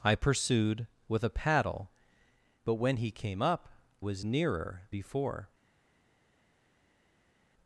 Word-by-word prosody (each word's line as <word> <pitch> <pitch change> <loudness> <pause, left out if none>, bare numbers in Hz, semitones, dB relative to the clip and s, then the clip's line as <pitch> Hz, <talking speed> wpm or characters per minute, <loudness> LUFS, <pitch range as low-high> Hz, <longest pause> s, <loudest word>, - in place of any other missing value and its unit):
I 105 +1 +7
pursued 115 -3 +3 0.2
with 110 +1 0
a 115 - +3
paddle 125 -12 +1 0.7
but 115 - +3
when 125 +4 +2
he 115 -1 -1
came 100 -1 -5
up - - +2 0.3
was 100 0 -5
nearer 110 - 0
before. 105 +1 -4
110 Hz, 100 wpm, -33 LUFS, 100-125 Hz, 0.7 s, I